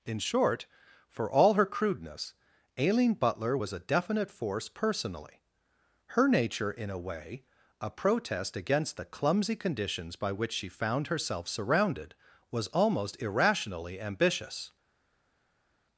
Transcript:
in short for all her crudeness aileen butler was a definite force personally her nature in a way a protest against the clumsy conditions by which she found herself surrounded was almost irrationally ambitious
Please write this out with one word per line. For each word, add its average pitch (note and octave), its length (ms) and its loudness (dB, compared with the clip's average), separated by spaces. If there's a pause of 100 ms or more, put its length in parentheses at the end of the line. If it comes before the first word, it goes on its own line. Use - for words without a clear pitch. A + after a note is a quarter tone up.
in A2 140 -4
short E3+ 460 2 (420)
for - 220 -4
all F3 240 8
her G3 120 6
crudeness G#2+ 680 -4 (460)
aileen A3+ 340 4
butler A#2 440 0
was G#2+ 180 -2
a F2 80 -8
definite G3 500 0
force G#2 380 -4
personally - 720 -4 (720)
her C4+ 160 4
nature A#2 420 2
in G#2+ 180 -6
a F#2+ 100 -6
way F2 440 -8 (380)
a G#2+ 100 -6
protest F#3+ 640 -2
against C#3 400 0
the F2 80 -8
clumsy F#3+ 500 0
conditions G2 600 -4
by G2+ 180 -2
which A2 200 -2
she - 160 -6
found A#2+ 400 -2
herself A#2 400 -4
surrounded A#2 680 0 (360)
was A#2 180 -2
almost E3 520 2
irrationally G2 800 0
ambitious G#2+ 680 -2 (1300)